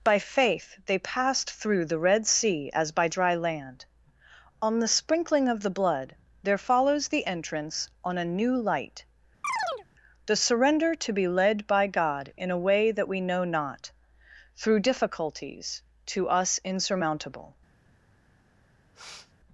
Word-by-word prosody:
By 215 -2 +6
faith 250 +1 0
they 195 - +2
passed 255 +7 -1
through 205 -6 -1
the 165 0 -3
Red 200 +6 +4
Sea 205 - +3
as 160 -1 0
by 170 +1 +2
dry 180 +1 +1
land. 155 -6 -5 0.7
On 220 +1 +1
the 230 - +1
sprinkling 315 +2 +3
of 235 -3 -1
the 205 - -1
blood 175 -9 -1 0.3
there 200 +1 +2
follows 265 +6 +2
the 300 - 0
entrance 160 -3 -4 0.2
on 180 0 -3
a 175 - -2
new 220 +9 0
light, 240 - -3 1.2
the 215 - +2
surrender 290 +9 +4
to 260 -7 -4
be 200 -3 +1
led 200 +4 +2
by 200 -1 +3
God 155 -7 -2
in 185 0 -4
a 180 - -1
way 200 +5 +3
that 205 -2 -2
we 190 0 -3
know 180 0 -1
not, 155 -5 -4 0.7
through 220 -1 +2
difficulties 200 - -3 0.2
to 185 -2 -2
us 185 +1 +2
insurmountable. 185 -5 -3
195 Hz, 140 wpm, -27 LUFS, 175-225 Hz, 1.2 s, By